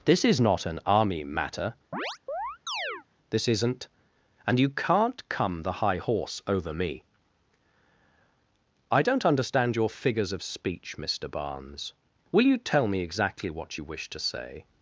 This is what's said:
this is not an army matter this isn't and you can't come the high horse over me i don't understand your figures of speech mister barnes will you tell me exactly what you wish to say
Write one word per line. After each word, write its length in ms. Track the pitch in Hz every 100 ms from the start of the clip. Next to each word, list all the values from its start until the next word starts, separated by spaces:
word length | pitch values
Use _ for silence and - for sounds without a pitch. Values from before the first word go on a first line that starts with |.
this 200 | - 180
is 160 | 247 147
not 240 | 113 90
an 140 | 87 82
army 380 | - 104 107 85
matter 520 | 71 80 80 - 92 - _ - - - - 640 960 1077 1077 932 622 453 _ _ _
this 180 | 110 -
isn't 420 | 107 120 127 - _ _ _ _ _ -
and 100 | 123
you 120 | 139
can't 580 | 139 - 185 233 - -
come 360 | - 104 87
the 180 | 85 90
high 160 | 104 90
horse 440 | 104 107 76 - -
over 260 | 98 80
me 300 | 78 90 69 _ _ _ _ _ _ _ _ _ _ _ _ _ _ _ _ _ _ _
i 100 | 127
don't 240 | 151 262 180
understand 500 | 139 123 131 120 113
your 140 | 110
figures 420 | - 139 113 95
of 100 | 95
speech 560 | - - - 85 - -
mister 300 | 73 - 71
barnes 640 | 76 71 69 67 69 - _ _ _ _
will 140 | 202 262
you 120 | 254
tell 300 | - 151 113
me 140 | 95
exactly 480 | 87 90 98 - 95
what 300 | 80 78 -
you 60 |
wish 280 | 73 76 -
to 80 | -
say 460 | - 60 62 71 - _